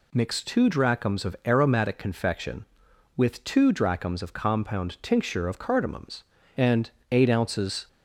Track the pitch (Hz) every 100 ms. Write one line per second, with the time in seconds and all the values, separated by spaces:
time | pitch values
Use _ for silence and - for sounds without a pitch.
0 | _ 123 113 - - - 247 147 127 120
1 | 107 98 95 - - 123 143 117 107 -
2 | 104 90 95 82 - 62 - _ _ _
3 | _ - 123 - - 269 277 214 98 90
4 | 90 90 90 - 107 110 107 101 90 -
5 | - 233 - - 87 - - 254 120 65
6 | - - _ _ _ - 123 117 113 _
7 | _ 123 117 117 117 - 98 - - _